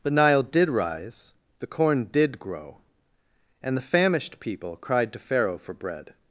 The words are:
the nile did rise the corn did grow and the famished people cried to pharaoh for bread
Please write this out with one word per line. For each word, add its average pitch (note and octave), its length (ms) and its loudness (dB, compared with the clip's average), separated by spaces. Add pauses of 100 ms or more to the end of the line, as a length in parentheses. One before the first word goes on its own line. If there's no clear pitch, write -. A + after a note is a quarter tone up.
the C#3+ 80 -2
nile D3 300 6
did D#3+ 280 2
rise F#2 640 -4 (260)
the - 80 -10
corn D3+ 440 2
did C#3+ 280 2
grow D2+ 380 -12 (840)
and C3 160 -2
the C3 40 -2
famished F3 580 0
people F2+ 360 -8
cried A#2+ 380 -2
to A2+ 60 -14
pharaoh G#2 400 -2
for - 140 -14
bread E2 400 -10 (160)